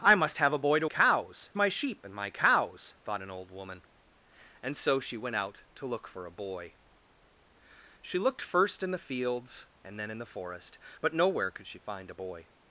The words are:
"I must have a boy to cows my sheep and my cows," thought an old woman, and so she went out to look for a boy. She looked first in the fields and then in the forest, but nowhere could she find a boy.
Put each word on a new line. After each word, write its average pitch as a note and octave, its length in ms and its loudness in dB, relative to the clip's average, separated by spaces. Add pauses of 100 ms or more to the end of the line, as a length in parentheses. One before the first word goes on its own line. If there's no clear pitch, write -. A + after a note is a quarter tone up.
"I G#3+ 120 10
must E3+ 240 2
have C#3+ 120 6
a C#3+ 140 0
boy D3 140 6
to D#3 80 0
cows E3 720 2
my G3+ 140 4
sheep B3 360 -4
and G2 80 -12
my G2+ 160 -6
cows," A2+ 640 2 (100)
thought G2+ 180 -2
an F#2+ 80 -10
old F#2 180 -10
woman, F#2 360 -12 (760)
and C#3+ 160 -4
so C#3 220 2
she B2+ 180 -6
went A2+ 200 -4
out G2+ 260 -4 (120)
to C#3 120 -10
look A#2+ 220 -6
for F2+ 180 -10
a F2 80 -12
boy. F#2 400 -8 (1300)
She - 180 -4
looked B3+ 220 0
first - 420 2
in F#3 80 -4
the F#3 160 -6
fields B2 600 -4 (180)
and G#2 160 -10
then G#2+ 100 -6
in A2 80 -8
the A#2 140 -12
forest, F2+ 460 -10 (200)
but D#3 140 0
nowhere D#3+ 380 2
could - 160 -16
she - 100 -14
find F#2+ 320 -10
a F2+ 60 -12
boy. F2+ 320 -10 (220)